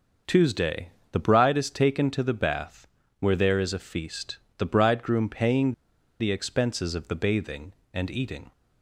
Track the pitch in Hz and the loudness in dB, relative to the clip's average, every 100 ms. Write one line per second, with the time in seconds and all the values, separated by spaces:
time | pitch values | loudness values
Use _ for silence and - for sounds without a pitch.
0 | _ _ - 180 160 98 82 80 90 _ | _ _ 0 4 4 0 -4 -4 -12 _
1 | _ 92 85 113 127 143 139 - 139 139 | _ -2 4 6 6 2 -4 0 0 2
2 | 143 135 127 110 80 73 73 - _ _ | -2 0 -4 -2 -2 -2 -8 -16 _ _
3 | _ _ 98 92 95 98 92 95 - 90 | _ _ 0 2 2 2 -2 -6 -6 -8
4 | 80 - - - _ - 90 107 110 120 | -8 -12 -14 -16 _ -6 0 4 4 2
5 | - 117 107 - 117 131 135 120 _ _ | 0 0 -2 0 0 2 0 -2 _ _
6 | _ _ 107 95 - - 120 - 87 85 | _ _ -2 -2 -2 -2 -2 -2 -4 -4
7 | - 82 101 107 90 71 82 _ _ 92 | -6 -2 0 0 -2 -12 -14 _ _ -6
8 | 92 123 131 71 - _ _ _ | -4 -4 -8 -10 -14 _ _ _